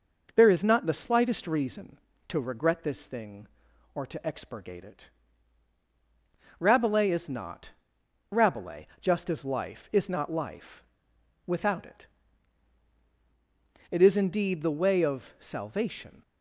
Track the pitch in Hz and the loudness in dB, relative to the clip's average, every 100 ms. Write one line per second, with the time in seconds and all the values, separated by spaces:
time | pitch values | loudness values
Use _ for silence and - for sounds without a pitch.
0 | _ _ - - 226 170 208 233 240 - | _ _ 0 6 8 8 4 2 2 -4
1 | - 233 240 - - 156 131 - - - | 0 2 2 -2 -2 -2 -2 -6 -16 -20
2 | _ _ - 160 123 117 160 165 151 127 | _ _ -6 -4 -4 0 0 0 -4 -8
3 | - 120 104 101 107 _ _ _ _ - | -10 -10 -10 -14 -20 _ _ _ _ -12
4 | 131 165 160 - - 113 92 90 95 - | -10 -8 -8 -10 -12 -12 -12 -14 -14 -20
5 | - _ _ _ _ _ _ _ _ _ | -20 _ _ _ _ _ _ _ _ _
6 | _ _ _ _ - - 175 247 226 214 | _ _ _ _ -20 0 4 4 4 2
7 | 208 170 - 123 87 - - _ _ _ | 2 0 -2 -8 -8 -12 -18 _ _ _
8 | _ _ _ 214 214 120 87 78 - - | _ _ _ 2 2 2 -12 -14 -16 -4
9 | - 175 - 165 135 127 87 104 - 202 | 0 0 0 -6 -2 -4 -4 -10 -2 -2
10 | - 180 - 160 123 85 - - _ _ | 0 -6 -4 -4 -6 -10 -18 -20 _ _
11 | _ _ _ _ - 175 208 175 - - | _ _ _ _ -6 -2 -2 -4 -10 -20
12 | - _ _ _ _ _ _ _ _ _ | -20 _ _ _ _ _ _ _ _ _
13 | _ _ _ _ _ _ _ _ - 170 | _ _ _ _ _ _ _ _ -8 6
14 | 190 190 190 214 196 175 160 147 190 185 | 6 6 0 0 -2 -2 -2 0 0 2
15 | 156 135 - - - 123 104 196 220 - | 0 -2 -12 -20 -12 -10 -6 -4 -6 -8
16 | - - _ _ | -16 -20 _ _